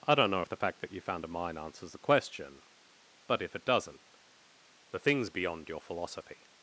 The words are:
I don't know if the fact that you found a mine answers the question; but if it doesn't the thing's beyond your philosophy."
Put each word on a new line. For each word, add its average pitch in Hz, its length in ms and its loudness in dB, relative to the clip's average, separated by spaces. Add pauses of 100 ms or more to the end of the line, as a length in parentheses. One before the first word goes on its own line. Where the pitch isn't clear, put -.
I 147 120 6
don't 117 160 6
know 95 100 2
if 85 80 0
the - 100 -6
fact 95 220 -2
that 92 140 -10
you 92 80 -8
found 85 240 -4
a 82 40 -10
mine 85 280 -4
answers 78 340 -12
the - 80 -16
question; 71 640 0 (640)
but 110 160 2
if 87 100 -6
it - 120 -10
doesn't 95 340 0 (920)
the 92 80 -4
thing's 135 300 2
beyond 85 400 -4
your 78 120 -8
philosophy." - 640 -8 (180)